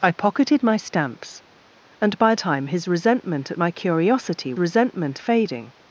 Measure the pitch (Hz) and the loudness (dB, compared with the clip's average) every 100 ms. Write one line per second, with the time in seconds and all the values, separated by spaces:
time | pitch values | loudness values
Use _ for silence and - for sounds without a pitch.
0 | 185 - 208 - 277 294 226 214 - 175 | 0 2 -2 2 2 4 2 0 -2 -2
1 | 139 - - - _ _ _ _ _ _ | -2 -8 -18 -20 _ _ _ _ _ _
2 | 208 202 220 220 190 139 139 175 170 175 | -2 4 2 4 0 -2 -2 -4 -2 0
3 | 226 240 - 151 135 - 175 - 185 160 | 2 0 -2 -4 -4 -2 -2 -2 -2 2
4 | 180 254 - 170 135 127 175 226 247 - | 2 0 -2 -6 -6 -2 0 2 0 -2
5 | 151 135 - 233 214 123 117 _ _ | -6 -4 0 0 0 -4 -12 _ _